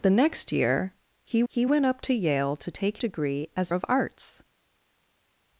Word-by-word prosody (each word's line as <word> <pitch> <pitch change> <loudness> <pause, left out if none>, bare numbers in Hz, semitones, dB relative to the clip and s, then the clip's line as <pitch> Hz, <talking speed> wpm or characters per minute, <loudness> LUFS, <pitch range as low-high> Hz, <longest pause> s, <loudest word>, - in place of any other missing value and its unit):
The 195 - +4
next 265 +12 +3
year 190 +1 +1 0.3
he 230 0 +1
he 245 0 0
went 285 +1 +3
up 255 0 0
to 260 - +1
Yale 145 - +1
to 175 - -8
take 200 +3 -2
degree 150 -8 -3
as 185 -2 -1
Of 180 - -1
Arts. 260 +2 -2
200 Hz, 160 wpm, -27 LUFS, 165-250 Hz, 0.3 s, The